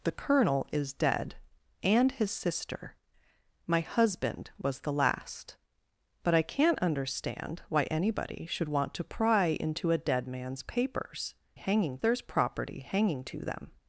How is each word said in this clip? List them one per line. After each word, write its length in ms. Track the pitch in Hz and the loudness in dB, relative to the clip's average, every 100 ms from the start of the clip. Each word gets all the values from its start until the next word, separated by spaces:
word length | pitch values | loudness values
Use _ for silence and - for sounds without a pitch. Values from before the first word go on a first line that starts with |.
The 80 | - | -2
Colonel 560 | - - 277 190 139 - | -4 2 4 6 2 0
is 220 | 147 139 | -2 -4
dead, 420 | - 139 - - - - _ _ _ | 0 0 2 -4 -10 -18 _ _ _
and 280 | 185 220 262 | 4 6 4
his 200 | - 202 | 2 -2
sister. 640 | - 175 - - - - - _ _ _ _ _ _ - | 0 -2 -4 -6 -8 -10 -16 _ _ _ _ _ _ 0
My 140 | 165 | 0
husband 680 | 165 - 226 170 123 - - - | 0 2 2 2 -2 -4 -10 -4
was 200 | 139 131 | -4 -2
the 140 | - | -2
last. 640 | 143 135 - - - - - _ _ _ _ _ _ | 2 2 2 -6 -12 -14 -20 _ _ _ _ _ _
But 100 | 175 | 4
I 80 | 165 | 4
can't 380 | 160 - 320 - | 2 2 2 4
understand 840 | 175 143 135 - - - - 175 - | 0 0 -2 -4 -6 -6 -6 -8 -2
why 140 | 151 | 0
anybody 600 | - 156 196 - - - | 2 2 0 0 -4 -8
should 240 | 165 - 151 | -8 -4 0
want 240 | 147 - | 0 -2
to 80 | - | -6
pry 540 | 165 - 226 214 175 156 | -8 -2 2 4 2 0
into 320 | 156 151 170 | -2 0 0
a 60 | 165 | 2
dead 300 | 151 127 127 | 2 0 -2
man's 360 | 127 127 135 | -6 -6 -8
papers, 720 | - - 262 - - - - _ _ | -4 -2 -2 -4 -6 -8 -10 _ _
hanging 440 | - - 214 165 127 | -8 0 2 2 0
there's 240 | 220 247 | 0 0
property 580 | - - 123 - 117 101 | 0 0 2 0 -6 -8
hanging 440 | 131 190 214 135 | -2 2 2 0
to 160 | 131 - | -6 -8
them." 320 | - - - - | -6 -8 -12 -18